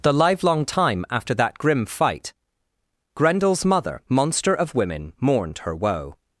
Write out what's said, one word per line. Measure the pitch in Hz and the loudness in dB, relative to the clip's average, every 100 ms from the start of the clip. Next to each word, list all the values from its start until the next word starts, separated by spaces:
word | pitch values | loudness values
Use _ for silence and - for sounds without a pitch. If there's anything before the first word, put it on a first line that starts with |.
The | 151 | 2
livelong | 143 165 190 180 156 | 4 2 2 2 0
time | 143 - 170 92 - | 0 0 0 0 -4
after | 120 - | -6 -4
that | 120 117 - | 0 0 0
grim | 147 139 | 0 0
fight, | 107 - 147 80 - _ _ _ _ _ _ _ _ | -2 0 0 0 -12 _ _ _ _ _ _ _ _
Grendel's | - 156 185 196 185 | 0 2 4 2 2
mother, | 185 190 85 69 _ | 2 0 -2 -10 _
monster | 127 147 - 196 | 0 2 0 0
of | 190 165 | 0 0
women, | 127 92 78 76 - | -2 -2 -4 -10 -4
mourned | 131 131 82 73 | 0 0 -2 -8
her | - | -8
woe. | 82 104 85 69 - _ _ | -4 -2 -4 -8 -16 _ _